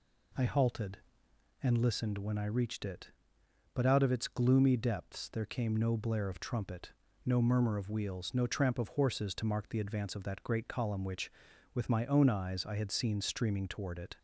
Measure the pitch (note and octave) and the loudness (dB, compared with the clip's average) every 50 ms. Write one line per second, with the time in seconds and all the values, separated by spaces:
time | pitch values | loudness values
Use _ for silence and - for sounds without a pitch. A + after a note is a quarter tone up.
0 | _ _ _ _ _ _ - - C3 A2 - D3 C3 B2 - - G#2+ F#2 - - | _ _ _ _ _ _ -2 -2 -2 2 2 2 2 2 2 -2 -6 -6 -6 -12
1 | _ _ _ _ _ _ _ _ _ _ _ _ - B2 A#2+ A#2 A#2+ B2 A2 - | _ _ _ _ _ _ _ _ _ _ _ _ 2 2 2 4 2 2 0 0
2 | A2+ G#2+ G2+ G2+ G2 G#2+ G#2+ G#2 G#2 G#2+ G#2+ B2 B2 A2+ - - - G2+ F2+ - | -2 -2 -4 -4 -4 -4 -2 -2 -2 0 0 0 0 -2 -4 -8 -6 -8 -8 -10
3 | - - - _ _ _ _ _ _ _ _ _ _ _ _ B2+ A#2+ B2+ C3+ C#3 | -14 -20 -20 _ _ _ _ _ _ _ _ _ _ _ _ 0 2 4 4 4
4 | C3+ B2 B2+ A#2+ - - _ - B2 B2 C3 C3+ C3+ C3+ B2+ A#2 A2 A#2+ G#2 F2 | 4 2 2 -2 -2 -6 _ 2 4 6 6 6 6 6 4 2 2 -2 -2 -2
5 | - _ - - - - - A2+ A2 - - - A#2+ A2 A2 A2 A2+ A#2 A#2 A2 | -6 _ -14 -14 -14 -8 -4 -6 -6 -4 -4 -4 -2 0 0 2 2 2 0 0
6 | G#2+ A#2 A2+ G#2+ G2+ G2 F#2 - - - - A2+ G2 - F2+ F2 - - - _ | -2 -2 -2 0 -2 -2 -4 -6 -6 -4 -4 -4 -4 -4 -8 -10 -12 -16 -18 _
7 | _ _ _ _ - B2+ B2 B2 A#2 A#2+ B2 B2 A#2+ A2+ G#2+ G#2 F#2+ G2 G#2+ A2 | _ _ _ _ -2 2 2 4 4 4 4 4 4 2 2 -2 -2 -2 -4 -2
8 | G#2 G2 F#2 F#2 F2+ - - B2+ B2 A#2+ - - C#3+ B2+ A#2+ - A#2 - - - | -2 -2 -4 -6 -6 -2 0 0 0 0 2 2 2 2 2 0 -4 -2 0 0
9 | C#3 B2+ - - G#2+ G2 - - A2 G#2+ G#2 G#2+ - _ - A2 G#2 G2+ G#2+ G#2 | 2 2 0 -2 -4 -4 -4 -2 -2 0 0 -2 -4 _ -4 -4 -2 -2 -2 -4
10 | G2+ G2 - G2+ F#2 G2 G2 - _ - A#2 A2+ A2+ - - B2+ A#2 G#2 G2+ F#2+ | -4 -4 -6 -6 -6 -6 -8 -6 _ -2 -2 -2 -2 -4 -4 -2 -2 -2 -2 -2
11 | F#2+ F#2+ F#2 - - - _ - - - - - _ _ _ B2+ A#2 - A#2+ A2 | -2 -4 -4 -6 -8 -10 _ -20 -20 -20 -20 -20 _ _ _ -6 0 0 0 2
12 | A#2 A#2+ C#3+ D3 D3 B2+ G#2+ G2 F#2 F#2 F#2+ F2+ - G#2 G#2+ G#2 G#2+ G2 - - | 2 4 6 6 6 6 4 2 -2 -4 -4 -6 -6 -4 -4 -4 -4 -4 -4 -2
13 | - A2+ G#2 G#2 - - - - B2 A2 G2+ G2 F#2+ F#2 - - G2+ F2+ F2 E2+ | -2 0 0 -2 -2 -4 -2 0 0 0 0 0 -2 -4 -6 -6 -6 -6 -6 -8
14 | F2 - - _ | -8 -12 -12 _